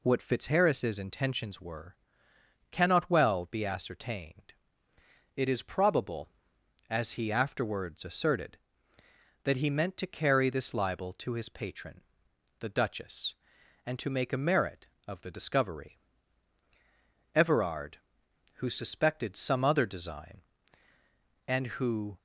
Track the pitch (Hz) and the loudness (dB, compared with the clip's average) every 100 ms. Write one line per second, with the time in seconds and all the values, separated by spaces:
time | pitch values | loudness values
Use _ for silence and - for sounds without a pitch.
0 | 123 123 - 120 - 156 180 131 120 101 | 4 2 2 -2 2 4 4 2 -2 -4
1 | 95 - 135 127 107 - 85 78 87 _ | -8 -4 -4 -2 -6 -10 -10 -10 -12 _
2 | _ _ _ _ _ _ _ - 180 180 | _ _ _ _ _ _ _ 0 4 4
3 | - 170 123 92 87 110 101 95 - - | 6 6 6 4 -2 -4 -2 -4 -6 -8
4 | - 104 78 - - _ _ _ _ _ | -8 -8 -10 -20 -20 _ _ _ _ _
5 | _ _ _ - 131 123 - - 202 151 | _ _ _ -2 0 0 -2 4 4 4
6 | 95 78 78 _ _ _ _ _ _ 113 | -2 -8 -10 _ _ _ _ _ _ -2
7 | 117 - 110 107 139 - 110 101 90 78 | -2 -2 0 0 0 -2 -2 -2 -4 -8
8 | 85 - 160 117 80 - _ _ _ _ | -8 0 0 0 -4 -14 _ _ _ _
9 | _ _ _ _ - 131 147 143 180 - | _ _ _ _ -2 0 0 0 -2 -4
10 | 180 - 151 135 131 131 - 113 95 90 | -8 -2 2 4 4 0 -2 0 -2 -2
11 | 92 - - 117 110 - 101 - - - | -8 -8 -6 -4 -6 -8 -10 -8 -14 -16
12 | _ _ _ _ - _ 110 120 110 - | _ _ _ _ -20 _ -4 0 0 -2
13 | - - - - _ _ _ _ - 127 | -12 -6 -6 -8 _ _ _ _ -6 -4
14 | 143 135 127 131 147 180 90 85 - _ | -2 -2 -2 -2 2 2 0 -4 -20 _
15 | - 98 92 - - 139 107 78 - _ | -12 -10 -10 -8 0 0 0 -6 -12 _
16 | _ _ _ _ _ _ _ _ _ _ | _ _ _ _ _ _ _ _ _ _
17 | _ _ _ 156 165 135 90 78 73 - | _ _ _ 2 4 4 2 -4 -10 -14
18 | _ _ _ _ _ - 127 - 113 - | _ _ _ _ _ -8 -4 -2 -2 0
19 | 156 - 110 - - 131 131 156 110 92 | 0 0 -6 -2 0 2 2 2 0 -2
20 | 82 76 76 - _ _ _ _ _ _ | -8 -10 -14 -20 _ _ _ _ _ _
21 | _ _ _ _ - 131 127 - 123 110 | _ _ _ _ -4 -2 -2 -2 0 0
22 | 104 101 | -2 -6